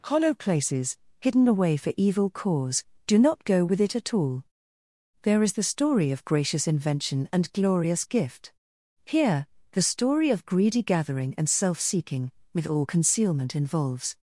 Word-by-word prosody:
Hollow 310 +1 +2
places, 140 - -2 0.2
hidden 255 -1 +4
away 185 -9 +3
for 140 - -4
evil 200 0 +1
cause, 140 -10 -2 0.2
do 210 - +5
not 310 +7 +5
go 185 -4 +3
with 190 +3 0
it 205 +2 +1
at 240 0 -4
all! 135 - -1 0.8
There 215 0 +3
is 210 -4 +2
the 215 - -3
story 225 - +1
of 135 +1 -7
gracious 150 0 0
invention 145 -3 -2
and 180 -2 0
glorious 180 -4 +1
gift; 240 -2 -4 0.5
here 220 - +1 0.3
the 190 - +1
story 275 - +2
of 190 -8 -2
greedy 210 +5 +2
gathering 140 - -2
and 155 - -1
self 180 +1 +2
seeking, 140 -8 -2 0.2
with 165 -3 -3
all 150 -2 -1
concealment 160 - +1
involves!" 140 -3 -3
180 Hz, 155 wpm, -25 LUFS, 145-215 Hz, 0.8 s, do